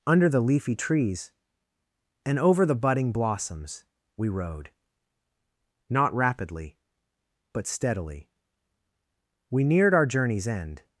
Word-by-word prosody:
Under 175 Hz, +3 st, +6 dB
the 135 Hz, -5 st, +2 dB
leafy 125 Hz, 0 st, 0 dB
trees 110 Hz, -, -2 dB, 0.9 s
and 140 Hz, +1 st, 0 dB
over 185 Hz, +2 st, +5 dB
the 150 Hz, -5 st, +1 dB
budding 130 Hz, 0 st, 0 dB
blossoms 100 Hz, -9 st, -5 dB, 0.3 s
we 110 Hz, +1 st, -2 dB
rode. 85 Hz, -6 st, -8 dB, 1.2 s
Not 140 Hz, +3 st, +2 dB
rapidly, 95 Hz, -, -3 dB, 0.8 s
but -, -, -6 dB
steadily, 85 Hz, -, -5 dB, 1.2 s
we 130 Hz, +2 st, +1 dB
neared 185 Hz, +7 st, +5 dB
our 160 Hz, -5 st, +6 dB
journey's 120 Hz, -6 st, -1 dB
end. 85 Hz, -10 st, -7 dB
120 Hz, 110 wpm, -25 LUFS, 95-140 Hz, 1.2 s, Under